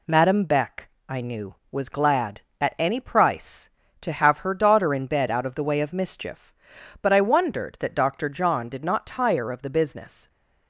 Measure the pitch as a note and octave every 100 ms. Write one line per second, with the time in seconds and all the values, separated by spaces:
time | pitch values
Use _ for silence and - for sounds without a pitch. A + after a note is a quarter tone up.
0 | - D#3+ E3+ G#3 E3 C#3 A#2 - - _
1 | - C3+ A#2+ A#2 G2+ - _ C#3 C3 C#3+
2 | D3 C#3 A2+ G#2 _ _ C#3+ - E3 B3
3 | - A3 D#3+ F#2 - - - _ _ _
4 | - D3 D3+ D3 F#3+ F#3+ G#3 G#3+ F3 C#3
5 | C3 D3 B2 A#2 B2+ B2 D3 D3 D3 F3+
6 | F#3 - - - - _ _ - - -
7 | F#3+ G3 G3+ D4+ F4+ B2+ E2+ - C#3 -
8 | C3+ - D3 C#3 F3+ C#3 A#2 C3 D#3 G#3
9 | - - B3 D#3+ A2+ B2 C#3 D3+ D3 -
10 | - - - _ _ _